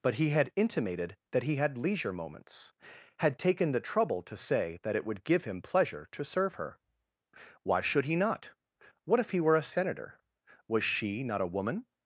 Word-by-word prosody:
But 130 -2 +2
he 155 0 +2
had 145 -3 +3
intimated 95 - 0 0.2
that 125 - +2
he 150 +2 0
had 140 -2 +1
leisure 175 - -1
moments, 80 -4 -10 0.5
had 150 -4 +3
taken 180 -3 +2
the 120 - +1
trouble 220 - 0
to - - -12
say 85 +1 0
that 110 - -2
it - - -1
would 105 -4 -6
give 170 +6 +3
him 95 -6 -7
pleasure 75 -2 +1
to 145 - -6
serve 185 +4 0
her. - - -8 0.8
Why - - +2
should 140 -2 +3
he 160 +3 +1
not? 200 +6 0 0.5
What 235 - +5
if 245 - -1
he 185 - +1
were 160 -1 +6
a 160 - +4
Senator? 180 +4 -2 0.5
Was 110 -1 +1
she 110 +3 +1
not 105 -6 -2
a 95 - 0
Woman? 100 - -3
140 Hz, 195 wpm, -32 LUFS, -, 0.8 s, were